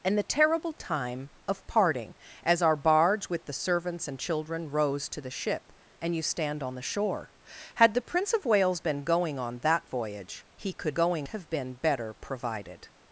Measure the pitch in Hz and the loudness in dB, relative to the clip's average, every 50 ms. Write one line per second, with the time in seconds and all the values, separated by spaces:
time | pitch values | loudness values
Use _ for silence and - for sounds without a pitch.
0 | - 185 208 208 208 - - 277 302 311 320 330 330 330 302 - - - 170 143 | 0 2 0 0 0 0 2 2 4 4 4 0 -2 -6 -8 -8 -6 -4 -2 -2
1 | 127 123 123 127 135 143 - - - - 196 - _ - - 226 196 170 143 123 | -2 -4 -6 -6 -8 -12 -16 -10 -4 -4 -4 -4 _ 0 4 4 4 6 4 0
2 | 110 - - _ - - - - - - 175 165 170 160 156 143 139 160 156 156 | -6 -8 -14 _ -20 -20 -20 -4 0 0 2 4 4 4 4 4 4 6 6 6
3 | 165 180 208 214 - - 175 160 - - 135 - - 185 175 175 165 180 170 170 | 6 4 2 0 -2 -4 -4 -4 -4 -8 -8 -4 0 0 0 0 0 -4 -6 -6
4 | - - 135 131 - - 165 151 156 156 165 165 170 147 139 151 151 143 139 147 | -6 -8 -6 -6 -2 -2 -2 -2 -2 -4 -6 -6 -6 -2 0 2 2 2 2 -2
5 | - - - 151 131 127 - - - 220 170 - - - - - - - - _ | -4 -6 -8 -8 -8 -8 -8 -4 -2 -2 -2 -2 -4 -14 -20 -20 -20 -20 -12 _
6 | 160 170 170 160 156 - - - 160 147 147 151 143 127 127 127 127 - - 208 | -2 -2 -2 0 -2 -2 -2 -2 -2 -2 -2 -4 -4 -6 -6 -6 -6 -4 -2 0
7 | 208 202 147 95 - - - - _ - - - - - - - 233 220 208 240 | 0 0 -2 -4 -6 -12 -20 -20 _ -20 -18 -18 -18 -16 4 6 6 6 6 0
8 | - - - 349 403 - - 415 - 247 214 202 190 185 180 170 - 170 143 143 | -2 0 -2 -2 0 2 -2 0 2 4 4 6 6 4 2 0 -2 -2 -2 -2
9 | 139 160 170 175 180 160 143 135 127 120 123 120 120 156 165 160 - - - 123 | 0 2 2 2 2 0 -2 -4 -4 -4 -6 -2 2 2 2 2 0 -4 -4 -4
10 | 113 107 101 101 95 - - - - _ _ - - 196 - - - 156 135 160 | -4 -4 -6 -10 -10 -12 -14 -16 -16 _ _ -8 -8 -8 -6 -4 -4 -2 2 2
11 | 165 175 175 156 143 - - 208 165 - 165 147 127 127 127 120 - 160 143 120 | 2 2 2 -2 -4 -6 -8 -10 -6 -4 -4 -4 -4 -6 -8 -2 0 0 0 0
12 | 113 110 107 _ - - 135 120 - 120 113 107 101 90 90 82 - - _ _ | -4 -8 -8 _ -8 -8 -8 -4 -4 -4 -4 -6 -8 -10 -14 -16 -18 -20 _ _
13 | _ _ | _ _